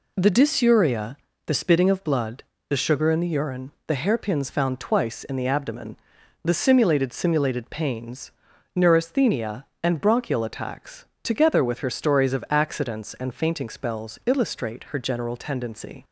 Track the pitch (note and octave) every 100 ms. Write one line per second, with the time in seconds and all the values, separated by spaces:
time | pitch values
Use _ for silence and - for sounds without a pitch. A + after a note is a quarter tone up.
0 | _ - F#3+ F#3 D4 - A#3+ A3+ D#3+ A2+
1 | G#2+ C#3 _ _ - D3 - E3+ F#3 F#3+
2 | - C3+ A2 B2+ _ _ _ C#3 - C#3+
3 | D#3 D#3+ F3 D3+ D3 B2+ C3 _ - C3+
4 | E3 A#3 - D3+ C3+ - C3+ C3 - G#3
5 | A#2 - - C3 B2+ C#3+ C3+ A2 A2+ G#2+
6 | _ _ _ _ D#3+ E3+ - C4 G3+ D3
7 | C3 - E3+ D#3+ C#3 B2 A#2 - D3+ A#2
8 | A#2 B2 - _ _ _ _ - F3+ E3
9 | D#3+ - C4+ C3+ A2 A2 - _ E3+ D#3+
10 | G3+ A#3+ - B2 A2+ - G#2+ - - -
11 | _ _ - - D#4 E3+ B2 A#2+ C3 -
12 | D#3 C#3+ C3+ B2+ - D3 D3+ - B2+ A2
13 | G#2+ - B2+ - D#3+ E3 A#2+ - A#2+ A2
14 | A2 - - C#4 A#3 - A#2 A#2 - C#3+
15 | B2 A#2+ A#2+ A#2+ - C3 A#2+ A2 - -
16 | -